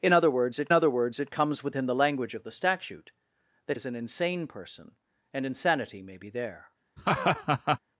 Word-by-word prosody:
In 180 - +5
other 170 -2 +7
words 125 0 +1
it 145 +3 -3
other 165 -2 +6
words 120 +1 -1
it 140 -1 -5
comes 150 -2 0
within 135 -2 -3
the 125 - 0
language 140 -3 +1
of - - -10
the - - -13
statute 185 +8 -2 0.5
that - - -3
is - - -4
an 125 -2 -6
insane 170 +8 0
person - - -13 0.4
and 135 0 -4
insanity 135 - +1
may 95 0 -17
be 100 +3 -16
there. 115 -6 -8
135 Hz, 180 wpm, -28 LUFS, 120-160 Hz, 0.5 s, other